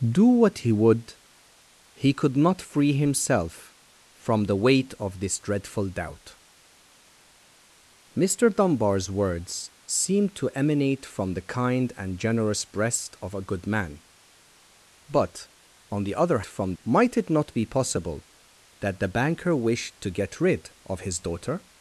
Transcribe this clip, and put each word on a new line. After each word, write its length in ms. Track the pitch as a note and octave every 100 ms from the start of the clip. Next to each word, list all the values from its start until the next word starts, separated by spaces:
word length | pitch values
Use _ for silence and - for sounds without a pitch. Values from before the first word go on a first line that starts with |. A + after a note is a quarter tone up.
Do 220 | A#2 B2+
what 340 | A#3 B3 G#3+ -
he 120 | A#2+
would, 420 | G#2 A2+ A2+ - - _ _ _ _ _ _ _
he 180 | - C3+
could 240 | C#3 C#3+
not 240 | C3 D#3+ F#3
free 340 | - D3+ C#3+
himself 800 | C#3 D3 C3+ - A#2+ E2+ - - _ _ _ _
from 300 | - - A2
the 100 | G2+
weight 400 | G2+ A#2+ C3+ C3 -
of 220 | G#2 F#2
this 180 | F#2+ -
dreadful 520 | - G2+ - - G2
doubt. 480 | F2+ D#2 D2 - - _ _ _ _ _ _ _ _ _ _ _ _ _ _ _ _ _
Mister 340 | - F#3+ - A#3
Dunbar's 600 | G3+ F#3+ C3+ G#2 G2 F#2
words 580 | F#2+ G2 E2+ F2+ - - _
seemed 480 | - - - G3 G3+
to 140 | - B2
emanate 500 | C#3 D3 D3 C#3 C3+
from 300 | - - F#2+
the 120 | F2 -
kind 460 | B2 B2 B2+ B2
and 220 | - F#2+ F2+
generous 480 | A2+ A2+ G#2+ G#2
breast 500 | - F#2+ A2+ - - -
of 140 | F#2+
a 80 | G2
good 240 | F#2+ F#2+ G2
man: 340 | G#2+ E2+ D2+ _ _ _ _ _ _ _ _ _ _ -
but, 420 | C#3+ F#2+ - - _ _ _ _
on 120 | G2+
the 120 | G2+
other 240 | G2+ E3+ C3+ F#2
from, 300 | - F#2+ F2+
might 360 | A2+ D#3 A#3+ A#3+
it 100 | F#3
not 240 | D#3 D3+
be 140 | A#2+ G#2+
possible 580 | C3+ B2+ - E2+ D2 - _ - _ _ _
that 180 | G2+ F#2
the 100 | G2+
banker 460 | A2+ C#3+ E3 F3+
wished 460 | D3+ A2+ A#2 - -
to 100 | G#2
get 300 | F2+ G2 -
rid 300 | E3+ - - - -
of 160 | F#2
his 160 | G2 F2
daughter? 440 | F2 E2 - E3+ - _